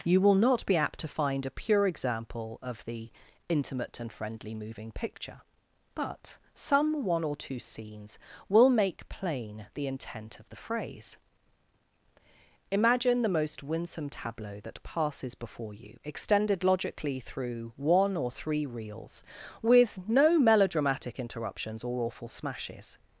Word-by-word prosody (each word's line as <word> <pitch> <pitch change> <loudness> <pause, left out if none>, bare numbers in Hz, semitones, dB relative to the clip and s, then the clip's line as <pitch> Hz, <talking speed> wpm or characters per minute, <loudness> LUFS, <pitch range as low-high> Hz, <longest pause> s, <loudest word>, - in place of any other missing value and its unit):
You 180 +2 +4
will 200 0 +7
not 240 +4 +3
be 190 - +3
apt 150 - -1
to 155 - -2
find 140 -3 -2
a 135 - -5
pure 205 -2 +2
example 115 -7 -2
of 125 -4 -9
the 115 0 -8 0.4
Intimate 135 -7 -2
and 115 -1 -8
friendly 110 0 -8
Moving 110 0 -10
Picture, 230 - -8 0.5
but - - -6 0.2
some 295 +1 +3
one 170 -4 0
or 150 -2 -2
two 135 -3 -7
scenes 105 -2 0 0.3
will 225 +6 +8
make 210 -7 0
plain 115 - -6
the 145 -1 -4
intent 115 -5 -6
of - - -22
the - - -16
phrase. - - -1 1.5
Imagine 240 +4 +3
the 225 - +1
most 155 -5 +1
winsome 160 0 -3
tableau 110 -6 -8
that - - -12
passes 145 -6 -2
before 115 -2 -10
you, 105 +2 -17
extended 200 +5 +6
logically 180 -7 0
through 120 -2 -7
one 180 +7 +3
or 125 -7 -2
three 150 +3 -3
reels, 115 -5 -5 0.4
with 240 -3 +6
no 295 +8 +6
melodramatic 160 - +3
interruptions 110 -2 -6
or 125 0 -3
awful 120 0 -5
smashes. - - -5
140 Hz, 140 wpm, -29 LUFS, 115-195 Hz, 1.5 s, will